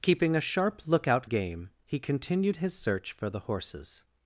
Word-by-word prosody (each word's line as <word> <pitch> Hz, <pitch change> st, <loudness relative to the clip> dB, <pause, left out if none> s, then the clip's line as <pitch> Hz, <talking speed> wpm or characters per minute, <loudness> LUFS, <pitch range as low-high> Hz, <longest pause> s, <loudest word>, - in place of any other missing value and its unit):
Keeping 170 Hz, -3 st, +5 dB
a 155 Hz, -, +4 dB
sharp 190 Hz, +7 st, +1 dB
lookout 130 Hz, -7 st, +4 dB
game, 95 Hz, -6 st, -3 dB, 0.2 s
he 145 Hz, -, -2 dB
continued 180 Hz, +9 st, 0 dB
his 185 Hz, +1 st, -2 dB
search 95 Hz, -, -2 dB
for -, -, -5 dB
the -, -, -5 dB
horses. -, -, -6 dB
155 Hz, 170 wpm, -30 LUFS, 115-180 Hz, 0.2 s, Keeping